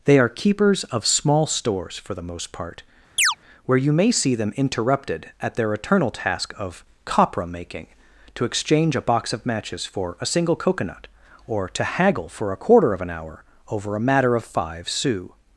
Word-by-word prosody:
They 140 -1 +8
are 120 -3 +5
keepers 200 - +2
of 115 -4 -5
small 150 +1 +4
stores, 95 - -2
for 100 - -9
the 90 - -11
most 85 -1 -9
part, - - -11 0.8
where 130 +1 +3
you 140 +3 +2
may 180 +10 +4
see 135 - +3
them 110 -2 -3
interrupted 135 -1 -1
at - - -5
their 110 -3 -1
eternal 180 - +1
task - - -3
of - - -10 0.2
copra 85 - +2
making 85 0 -11 0.5
to - - -2
exchange 155 -1 +2
a 125 - 0
box 120 -1 0
of 115 -3 -6
matches 105 -7 -4
for 90 -3 -6
a - - -4
single 170 -1 +2
coconut 185 +3 -3 0.4
or - - -4
to - - -3
haggle 190 +2 +1
for 100 -3 -5
a - - -4
quarter 230 - +6
of 95 - -6
an 90 - -6
hour 80 -1 -11 0.3
over 105 -1 -5
a 105 - -4
matter 130 -1 +4
of 115 - -1
five 85 +2 -6
sous. 105 -11 -1
120 Hz, 185 wpm, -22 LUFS, 95-150 Hz, 0.8 s, They